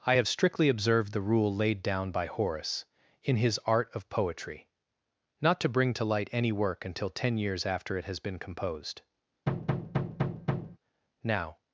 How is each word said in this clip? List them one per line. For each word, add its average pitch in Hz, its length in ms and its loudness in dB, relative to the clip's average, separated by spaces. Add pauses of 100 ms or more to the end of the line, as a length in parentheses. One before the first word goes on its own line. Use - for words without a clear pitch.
"I 127 100 6
have 127 160 4
strictly 175 420 4
observed 110 440 2
the 104 80 0
rule 104 320 4
laid 107 280 2
down 95 300 0
by 87 160 -2
Horace 82 580 -4 (380)
in 131 140 2
his 110 280 2
Art 113 300 2
of 104 140 -8
Poetry, 82 600 -4 (720)
not 165 200 2
to 147 100 0
bring 127 240 2
to 113 100 -2
light 104 280 0
any 120 200 2
work 101 320 -2
until 95 240 -4
ten 120 300 0
years 98 260 -2
after 95 320 -2
it 87 80 -4
has 92 140 -6
been 95 200 -8
composed. 85 640 -8 (2250)
Now 92 340 -4 (160)